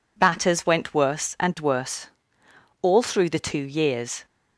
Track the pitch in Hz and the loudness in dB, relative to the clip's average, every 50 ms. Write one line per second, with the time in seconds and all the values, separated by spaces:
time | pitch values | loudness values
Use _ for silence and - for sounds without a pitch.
0 | _ _ _ _ 190 185 170 180 - 185 175 170 - 175 165 165 - - - 151 | _ _ _ _ 2 2 2 2 2 2 2 2 2 0 0 0 0 -2 0 2
1 | 139 135 147 151 - - - - - 180 170 - 151 147 131 127 131 - - - | 2 2 0 -4 -6 -8 -4 -2 -2 -2 -2 0 0 0 0 0 -2 -6 -10 -12
2 | - - _ _ _ _ _ _ _ _ - - _ _ _ _ - 180 180 226 | -12 -18 _ _ _ _ _ _ _ _ -20 -20 _ _ _ _ 0 4 4 4
3 | 247 - - 208 180 165 165 156 - - - 147 139 135 139 156 156 147 127 120 | 2 2 0 0 0 2 0 -2 -4 -4 -4 -4 -6 -4 -2 0 0 0 0 -2
4 | 120 120 - - - _ _ _ _ _ _ | -6 -8 -10 -12 -12 _ _ _ _ _ _